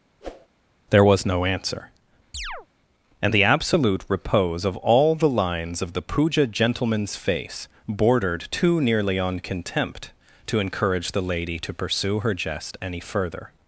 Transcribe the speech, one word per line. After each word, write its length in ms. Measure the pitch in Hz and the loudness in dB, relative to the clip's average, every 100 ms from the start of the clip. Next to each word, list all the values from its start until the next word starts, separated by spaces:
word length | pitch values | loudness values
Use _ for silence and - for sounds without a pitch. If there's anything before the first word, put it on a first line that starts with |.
| _ _ - - _ _ _ _ _ | _ _ -16 -16 _ _ _ _ _
There 140 | 104 | 6
was 220 | 101 98 98 | 8 6 2
no 180 | 90 | 0
answer, 460 | 90 92 - - - _ _ _ _ - - 640 381 _ _ _ _ _ | 0 -2 -4 -8 -12 _ _ _ _ -12 -12 -12 -16 _ _ _ _ _
and 140 | 101 | 2
the 80 | 104 | 4
absolute 640 | 98 147 - 180 120 95 - | 6 4 2 2 2 0 0
repose 580 | 95 - 113 90 85 | -2 2 2 2 0
of 120 | 98 90 | -2 -2
all 400 | - 120 156 160 | 4 4 4 2
the 120 | 156 | 2
lines 540 | 117 90 85 82 87 | 2 0 -2 -6 -6
of 100 | 90 | -4
the 100 | 92 | -6
puja 440 | - - 160 156 131 | -2 0 0 2 0
gentleman's 720 | 101 113 117 117 107 104 - | 2 0 0 -2 -2 -4 -4
face 500 | - 82 62 - - _ - | -2 -2 -4 -14 -16 _ -8
bordered 580 | 104 110 123 98 85 - | 2 4 4 2 -4 -6
too 280 | - 175 170 | 0 2 2
nearly 380 | 127 110 101 95 | 2 2 0 0
on 220 | 92 90 | 0 -4
contempt 720 | - 90 - 156 107 - - _ _ _ - | -6 -8 -4 -4 -4 -8 -16 _ _ _ -4
to 140 | 110 | -2
encourage 500 | 95 - 104 92 87 | -2 -2 0 0 -2
the 120 | 101 | -4
lady 360 | 92 87 85 82 | -2 -4 -4 -6
to 140 | - | -8
pursue 460 | 90 90 - 98 104 | -6 -4 -4 -2 -2
her 160 | 113 92 | -2 -4
jest 420 | 82 73 - - | -6 -6 -10 -10
any 160 | 95 87 | -8 -8
further. 540 | - 104 90 85 - _ | -4 -4 -4 -6 -16 _